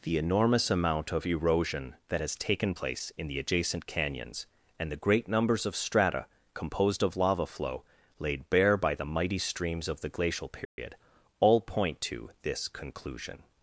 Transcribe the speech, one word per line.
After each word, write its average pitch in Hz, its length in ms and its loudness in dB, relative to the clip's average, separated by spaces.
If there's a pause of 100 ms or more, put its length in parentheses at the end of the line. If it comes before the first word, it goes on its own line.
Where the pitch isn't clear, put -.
The 82 140 0
enormous 107 540 2
amount 82 400 0
of 82 140 -2
erosion 82 680 0 (140)
that 82 120 -2
has 76 140 -4
taken - 380 0
place 67 460 -6
in 82 100 -6
the 69 120 -4
adjacent 87 460 -2
canyons 64 600 -6 (320)
and 80 120 -4
the 76 60 -6
great 107 300 2
numbers 110 380 2
of 98 100 -4
strata, 90 520 0 (260)
composed 98 500 0
of 92 140 0
lava 92 300 2
flow, 65 360 -6 (360)
laid 71 300 -4
bare 98 280 6
by 78 180 2
the 71 100 -4
mighty 87 340 0
streams 85 500 -4
of 78 120 -6
the 82 80 -6
glacial 82 380 -2
period - 480 -12 (460)
all 110 200 8
point 90 400 -2
to 57 300 -8 (120)
this - 260 -4
conclusion. - 760 -10 (200)